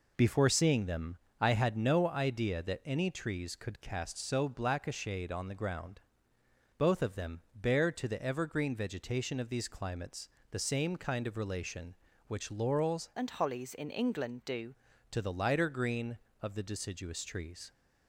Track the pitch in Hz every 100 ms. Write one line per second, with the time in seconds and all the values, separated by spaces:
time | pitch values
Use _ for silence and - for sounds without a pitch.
0 | _ - 117 - 135 - 165 127 92 82
1 | 80 90 _ _ 110 113 123 110 117 165
2 | 170 139 135 117 110 85 85 92 - 135
3 | 185 - 120 92 85 - - 104 - 92
4 | 82 - - 135 143 120 120 143 - -
5 | 110 95 87 90 95 98 104 85 85 98
6 | _ _ _ _ _ _ _ _ 156 185
7 | 113 95 85 85 _ 107 117 135 170 151
8 | 123 107 127 135 160 156 147 113 101 92
9 | - 123 - 135 120 123 110 - 92 87
10 | 87 - - _ _ 98 - 139 160 180
11 | - 123 120 107 101 92 82 90 85 90
12 | _ _ _ 104 - 104 120 143 160 165
13 | - - 254 - 151 123 131 - 151 -
14 | 247 156 120 123 - 123 117 - _ _
15 | _ 117 98 90 104 151 165 131 123 117
16 | 117 113 _ _ 107 101 98 104 - 90
17 | 90 82 - 98 82 87 - _ _ _